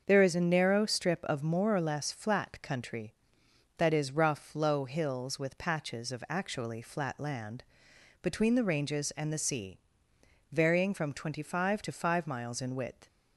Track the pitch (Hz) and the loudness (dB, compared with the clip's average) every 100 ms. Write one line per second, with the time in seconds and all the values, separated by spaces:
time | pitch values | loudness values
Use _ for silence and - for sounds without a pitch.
0 | - 196 190 170 175 175 185 202 214 - | 8 8 8 4 4 6 6 4 2 0
1 | 185 165 - 147 156 170 214 202 160 151 | 0 0 -2 -2 0 0 2 2 0 -2
2 | - - 214 196 - - - 135 - 117 | -4 -6 -2 0 -2 -12 -6 -6 -4 -10
3 | 110 _ _ _ _ _ _ - 165 156 | -10 _ _ _ _ _ _ 0 2 4
4 | 135 143 156 147 - 151 156 147 131 151 | 0 2 2 2 -8 -2 0 2 -2 -2
5 | 151 127 131 - 135 - - 156 - 117 | -2 -2 -6 -6 -8 -4 -2 -2 -4 -8
6 | 120 123 - 165 - - 117 113 - - | -6 -8 -4 -6 -4 -6 -6 -6 -10 -6
7 | 135 - 147 131 107 123 - _ - - | -6 -4 -6 -6 -8 -12 -16 _ -20 -20
8 | - _ 180 - 220 247 208 151 143 147 | -20 _ -6 0 2 4 2 0 0 -2
9 | 147 - 151 156 - 135 95 87 _ _ | -2 -4 -4 -2 -2 -4 -6 -14 _ _
10 | _ _ _ _ _ 139 160 175 190 196 | _ _ _ _ _ 2 4 4 2 0
11 | 151 135 160 151 147 175 185 208 - - | -4 -4 -6 -6 -4 -2 0 0 -4 -2
12 | 175 175 156 123 120 120 127 131 123 - | 0 0 0 -6 -6 -4 -4 -4 -6 -8
13 | - _ _ | -20 _ _